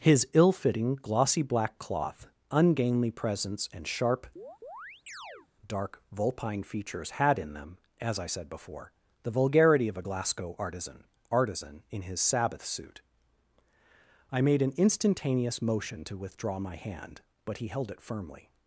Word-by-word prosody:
His 145 Hz, -6 st, +7 dB
ill 170 Hz, +4 st, +9 dB
fitting, 125 Hz, -7 st, 0 dB
glossy 135 Hz, +4 st, +2 dB
black 115 Hz, -4 st, -1 dB
cloth, -, -, -6 dB, 0.2 s
ungainly 125 Hz, -7 st, +4 dB
presence, 105 Hz, -2 st, -3 dB
and 85 Hz, -7 st, -13 dB
sharp, 125 Hz, +9 st, 0 dB, 1.4 s
dark, 100 Hz, -2 st, -6 dB
vulpine 105 Hz, 0 st, -3 dB
features 105 Hz, +1 st, -7 dB
had 145 Hz, -1 st, +4 dB
in 75 Hz, -1 st, -9 dB
them, 75 Hz, +5 st, -15 dB, 0.2 s
as 115 Hz, -4 st, -3 dB
I 90 Hz, -, -7 dB
said -, -, -5 dB
before, -, -, -14 dB, 0.3 s
the 120 Hz, -, -4 dB
vulgarity 135 Hz, +1 st, +6 dB
of 105 Hz, -4 st, -6 dB
a 90 Hz, -, -8 dB
Glasgow 95 Hz, -2 st, -3 dB
artisan 90 Hz, -4 st, -8 dB, 0.3 s
artisan 75 Hz, +2 st, -1 dB
in 105 Hz, -, -7 dB
his 90 Hz, -1 st, -8 dB
Sabbath -, -, +2 dB
suit. -, -, -7 dB, 1.3 s
I 130 Hz, -, +1 dB
made 145 Hz, +1 st, +4 dB
an 135 Hz, 0 st, +2 dB
instantaneous 175 Hz, -, +2 dB
motion 110 Hz, -8 st, -3 dB
to 100 Hz, -, -9 dB
withdraw 95 Hz, 0 st, -6 dB
my 95 Hz, -2 st, -7 dB
hand, 80 Hz, -, -12 dB, 0.2 s
but -, -, -7 dB
he 115 Hz, -, -7 dB
held 135 Hz, -3 st, -5 dB
it 100 Hz, -, -12 dB
firmly. 90 Hz, -, -11 dB
115 Hz, 145 wpm, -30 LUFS, 95-135 Hz, 1.4 s, ill